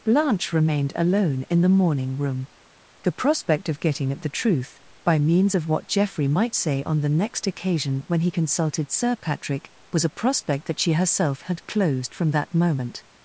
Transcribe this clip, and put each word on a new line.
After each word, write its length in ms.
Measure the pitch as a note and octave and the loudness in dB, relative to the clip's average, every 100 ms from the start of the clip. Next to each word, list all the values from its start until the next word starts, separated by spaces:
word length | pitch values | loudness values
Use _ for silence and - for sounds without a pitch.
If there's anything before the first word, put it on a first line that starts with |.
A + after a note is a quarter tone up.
Blanche 480 | G#3+ C4 D#4 G3 - | 4 2 2 0 0
remained 420 | D#3+ D#3 D3 C#3 | 2 2 2 -2
alone 500 | - E3+ G3+ F3+ C3 - | 0 0 2 2 -2 0
in 100 | E3+ | 2
the 80 | F3+ | 4
morning 480 | F#3+ F3+ C#3+ C3 C3+ | 4 4 2 -2 -2
room. 300 | C#3 C3 C3+ _ _ _ _ _ | -2 -4 -8 _ _ _ _ _
The 80 | F3+ | -6
prospect 580 | - C4+ D#4+ - D3+ F3+ | -2 -2 0 0 -2 0
of 100 | D3 | -2
getting 320 | D#3+ C#3+ C3+ | -2 0 -2
at 100 | C#3+ | -2
the 80 | D3 | -6
truth, 500 | - A#3 D3+ B2+ - - - | -2 0 0 -2 -12 -20 -6
by 160 | - D#3 | 0 2
means 360 | D3+ F3 G3 | 4 4 4
of 140 | F3+ D#3 | 0 0
what 220 | D#3 - | -4 -2
Geoffrey 400 | - G3+ - C#3 | -2 -2 0 0
might 260 | D#3 A#3 | 2 0
say 300 | - D#3 C3+ | -2 -2 -2
on 160 | - D3+ | 0 0
the 80 | D3 | 2
next 400 | D3+ G#3+ - G3+ | 0 0 -4 -6
occasion 560 | - F#3+ E3 C#3 C3+ - | -4 -2 -2 -2 -4 -2
when 140 | E3+ | 0
he 100 | E3+ | 0
consulted 600 | F3 D#3+ - D#3+ - C#3+ | 0 -2 0 -2 -2 -4
Sir 240 | - A#3+ B3 | -2 -2 -2
Patrick, 560 | - C#3+ - C3+ - - - | -4 -6 -4 -6 -6 -20 -4
was 120 | E3 | -2
a 40 | D#3 | -2
prospect 600 | - A#3+ C#4 - C#3+ - | 0 -2 -2 -2 -4 -4
that 140 | D#3 | -2
she 120 | - | 0
herself 500 | D#3+ F3+ - D#3 C#3 | 2 0 0 0 -2
had 240 | - F3 - | -6 -6 -4
closed 480 | G#3+ F3+ C3 B2+ | 0 0 0 -4
from 180 | - E3 | -2 0
that 220 | D3 C#3+ | 0 0
moment. 520 | E3 E3+ C3+ B2 - - _ | 0 2 0 -4 -10 -20 _